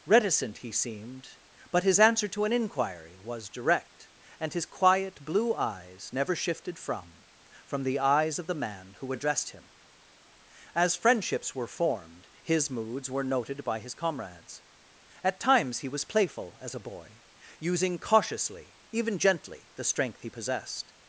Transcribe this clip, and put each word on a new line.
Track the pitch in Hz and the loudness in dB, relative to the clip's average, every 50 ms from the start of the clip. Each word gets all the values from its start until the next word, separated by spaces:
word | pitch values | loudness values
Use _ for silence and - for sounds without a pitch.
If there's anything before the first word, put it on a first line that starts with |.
| _ | _
Reticent | 151 202 240 220 190 - - 135 113 98 - | 8 6 6 6 4 0 0 0 -2 -6 -8
he | - 117 | -10 -4
seemed, | 107 - - 127 110 104 104 120 131 131 - - - - - - - - - - | -2 -2 -2 -2 -6 -8 -10 -12 -12 -14 -16 -18 -20 -20 -20 -20 -20 -20 -10 0
but | - 180 175 | 0 4 4
his | 196 180 185 | 4 6 8
answer | 214 226 226 - 214 | 6 6 6 2 -2
to | 196 - 208 208 | -2 -2 -2 0
an | 208 233 | 0 0
inquiry | 247 226 202 - 143 117 98 90 85 80 82 87 95 | 0 -2 -2 0 -2 -2 -2 -2 -10 -14 -16 -18 -14
was | 98 113 120 117 107 - | -10 -8 -8 -8 -10 -12
direct, | - 123 120 147 170 - - - - - - - - - - - - - | -12 -2 2 2 2 2 0 -8 -20 -20 -20 -20 -20 -20 -20 -20 -10 -8
and | 160 151 - | -6 -4 -2
his | 175 - | -4 -4
quiet | - - - 190 185 185 196 190 190 - - 139 | -4 -2 4 6 6 6 4 0 -6 -10 -12 -8
blue | 143 165 202 233 240 208 | 0 2 2 2 2 2
eyes | 151 131 113 101 92 87 90 92 92 - - | 2 0 -2 -2 -6 -12 -16 -16 -16 -14 -6
never | - 131 139 156 175 | -2 -2 0 0 0
shifted | 151 - 180 160 - - 190 165 - | 0 0 -4 -4 -4 -6 -10 -10 -8
from | - - 123 98 85 85 85 - - - - - - - - - - | -4 -4 -4 -4 -6 -14 -20 -20 -20 -20 -20 -20 -20 -20 -20 -20 -10
from | - 143 139 135 | -6 -4 -2 0
the | 131 127 135 | 0 0 2
eyes | 135 135 143 151 156 160 151 - | 4 4 4 4 4 2 -2 -4
of | 160 | -4
the | 165 175 | -4 -4
man | 156 127 107 101 95 95 95 98 - | -2 -4 -6 -6 -10 -16 -18 -12 -10
who | 135 127 131 | -6 -6 -4
addressed | 120 143 147 143 - - - | -2 0 0 0 0 -4 -6
him. | - 90 - - - - - - - - - - - - - - - - - - - - - - - | -12 -16 -20 -20 -20 -20 -20 -20 -20 -20 -20 -20 -20 -20 -20 -20 -20 -20 -20 -20 -20 -20 -20 -6 0
As | 170 175 175 - | 2 2 2 2
friendships | - - 226 247 226 175 - - 123 - - - | 4 4 4 4 4 2 -2 -2 -2 -2 -4 -6
were | 131 120 | -6 -6
formed, | - - - 170 160 123 98 85 82 82 85 87 - - - | -6 -2 0 0 0 0 -2 -6 -16 -20 -20 -20 -20 -20 -16
his | - - 165 160 139 - | -2 0 2 2 2 0
moods | 131 117 110 110 120 139 135 131 | -2 -4 -4 -4 -6 -6 -6 -4
were | 127 135 135 | -4 -2 0
noted | 131 131 127 113 - 139 143 - | 0 0 0 0 -2 -6 -4 -2
by | 120 110 110 | -4 -4 -4
his | 104 123 - | -6 -10 -8
comrades. | - 165 165 156 127 104 92 87 85 - - - - - - - - - - - - - - - - - | -4 -4 -2 -2 -4 -8 -10 -12 -18 -18 -18 -20 -20 -20 -20 -20 -20 -20 -20 -20 -20 -20 -20 -20 -2 -2
At | 185 190 - | -2 0 0
times | - 254 269 233 156 127 120 - | 4 4 4 4 4 0 -4 -6
he | - | -6
was | 131 135 143 - | -6 -4 -6 -6
playful | - - 214 202 156 - 117 98 87 - - | 0 2 2 2 2 0 -8 -10 -10 -10 -12
as | 120 123 - | -12 -8 -8
a | 120 | -8
boy, | 101 117 101 87 80 - 104 113 - - - - - - - - | -8 -8 -10 -10 -12 -16 -20 -20 -20 -20 -20 -20 -20 -20 -14 -6
using | 151 170 180 156 185 185 180 | -2 -2 0 2 0 0 -2
cautiously, | 170 - - 214 220 175 - 127 110 - - 101 87 73 - - - - - | -4 0 4 4 4 4 2 -4 -4 -4 -6 -8 -10 -16 -18 -20 -20 -16 -6
even | - 226 220 226 208 160 | -4 -2 0 0 0 4
gently, | 185 196 185 160 - - 80 - - - - | 4 4 4 2 -6 -14 -16 -16 -16 -16 -10
the | - 127 | -4 -4
strength | - - - 135 120 104 - | -2 0 0 -2 -2 -4 -8
he | - 113 | -10 -10
possessed. | - 120 104 120 131 113 - - - - - - - - - | -8 -6 -4 -4 -4 -4 -4 -8 -12 -12 -12 -14 -20 -20 -20